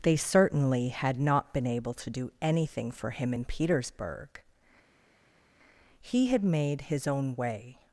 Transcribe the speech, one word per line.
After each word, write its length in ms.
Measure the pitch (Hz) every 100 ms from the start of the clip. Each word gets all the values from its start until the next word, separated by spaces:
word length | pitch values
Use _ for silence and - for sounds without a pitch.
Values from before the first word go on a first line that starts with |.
They 120 | 170
certainly 720 | 156 - 190 190 147 135 127 123
had 300 | - 135 127
not 340 | 147 143 -
been 140 | 139 123
able 260 | 120 120
to 160 | 120 -
do 220 | 120 127 _
anything 500 | 160 165 156 - 117
for 200 | - 113
him 220 | - 123
in 120 | 120
Petersburg, 960 | 120 - 165 156 117 - 92 - 147 - _ _ _ _ _ _ _ _ _ _ _ _ - _ _ _
he 280 | - 247 254
had 160 | 254
made 380 | 196 160 143 143
his 240 | - 147 147
own 280 | 139 135
way 460 | 123 120 110 123 127 _